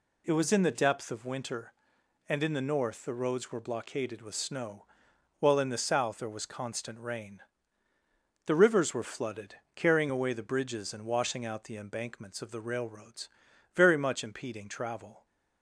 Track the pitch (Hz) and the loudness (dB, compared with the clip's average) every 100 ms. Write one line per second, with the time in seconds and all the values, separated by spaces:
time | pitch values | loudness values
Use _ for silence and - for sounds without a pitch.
0 | _ _ - 156 165 208 170 117 139 139 | _ _ 0 2 4 4 4 6 4 4
1 | - 113 120 131 - 120 113 _ _ _ | -4 -8 -6 -6 -4 -8 -8 _ _ _
2 | _ _ - 147 156 147 135 147 117 107 | _ _ -4 0 0 0 0 0 0 -2
3 | - 120 127 127 - 120 113 113 - 143 | -8 -2 0 -2 -4 -8 -6 -6 -4 -6
4 | 127 110 110 - - 139 113 101 - _ | -6 -8 -8 -6 -6 -6 -8 -10 -20 _
5 | _ _ _ _ 147 143 135 120 - 147 | _ _ _ _ 4 6 2 -2 2 2
6 | 117 104 117 107 - - 123 107 - 113 | 2 -4 -10 -8 -10 -8 -6 -6 -10 -10
7 | 120 117 104 98 - _ _ _ _ _ | -8 -8 -10 -18 -20 _ _ _ _ _
8 | _ _ _ _ - 156 220 220 151 123 | _ _ _ _ 0 6 8 8 2 -2
9 | 110 - 117 107 98 - _ - 170 160 | -6 -4 -6 -6 -14 -20 _ 0 4 4
10 | 147 131 127 117 110 131 131 117 98 110 | 4 0 0 -2 -2 -2 -2 -6 -8 -8
11 | 110 120 123 131 117 110 - 107 104 113 | -2 0 0 -4 -6 -8 -8 -12 -8 -8
12 | 120 - 101 - 110 113 110 123 117 107 | -8 -10 -14 -12 -10 -8 -4 -4 -4 -10
13 | 104 - - _ _ _ _ - 180 156 | -18 -16 -16 _ _ _ _ 8 8 8
14 | 139 120 113 - 131 107 101 - 117 113 | 2 -2 -6 -8 -10 -10 -12 -6 -6 -6
15 | 104 107 _ _ _ _ | -12 -20 _ _ _ _